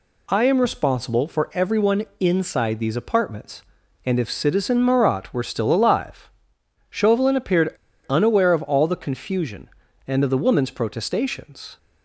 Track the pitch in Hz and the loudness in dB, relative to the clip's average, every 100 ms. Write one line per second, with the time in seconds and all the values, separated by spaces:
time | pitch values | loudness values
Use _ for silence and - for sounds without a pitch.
0 | _ _ - 202 254 262 247 - 143 127 | _ _ -4 0 2 2 0 0 -2 0
1 | - 117 156 - 151 180 185 220 202 196 | 0 -2 0 -2 -4 -2 0 2 2 0
2 | 220 _ 180 185 180 139 113 110 110 117 | -4 _ 0 0 -2 -2 -2 0 -2 -4
3 | - 233 214 87 - - _ _ _ _ | -2 -2 -2 -8 -14 -20 _ _ _ _
4 | - 123 117 - 147 185 185 240 247 254 | -2 -2 -2 -2 0 0 0 0 2 4
5 | 196 98 - 127 - - 113 180 226 113 | 2 0 -4 -6 -6 -2 0 2 2 2
6 | - - - _ _ _ _ _ _ - | -2 -18 -20 _ _ _ _ _ _ 0
7 | 208 233 262 269 262 180 160 - _ _ | 2 4 2 0 0 0 0 -4 _ _
8 | - 139 220 208 185 165 156 139 160 175 | -2 0 4 4 4 2 0 0 0 -2
9 | - 131 - 190 147 104 - _ _ _ | -4 -8 -4 -4 -4 -8 -18 _ _ _
10 | - 135 139 131 214 185 131 - 113 - | -4 0 2 2 2 2 0 -4 -6 -4
11 | - 190 262 - - 135 - - _ _ | -4 -4 -4 -6 -14 -20 -20 -20 _ _